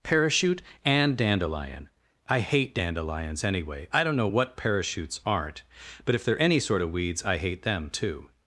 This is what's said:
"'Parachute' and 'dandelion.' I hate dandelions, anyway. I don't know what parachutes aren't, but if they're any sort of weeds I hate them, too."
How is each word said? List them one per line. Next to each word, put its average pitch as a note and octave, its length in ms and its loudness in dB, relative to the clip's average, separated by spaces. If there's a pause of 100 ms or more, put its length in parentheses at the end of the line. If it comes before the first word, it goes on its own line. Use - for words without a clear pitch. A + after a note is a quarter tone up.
"'Parachute' E3 580 2 (220)
and C#3+ 340 4
'dandelion.' D#2 720 0 (400)
I C3 100 4
hate C3 340 0
dandelions, D#2+ 720 -2
anyway. D#2+ 480 -4
I D#3 120 2
don't D#3+ 120 0
know A#2 120 2
what A2+ 300 0
parachutes F#2 680 -4
aren't, D#2+ 380 -2 (420)
but A#2+ 100 2
if A2+ 100 -2
they're A#2+ 180 2
any E3 180 4
sort G2 220 2
of E2 100 -2
weeds F2 320 -2
I F#2 140 0
hate F2+ 240 -4
them, E2+ 280 -2
too." D#2 400 -6 (160)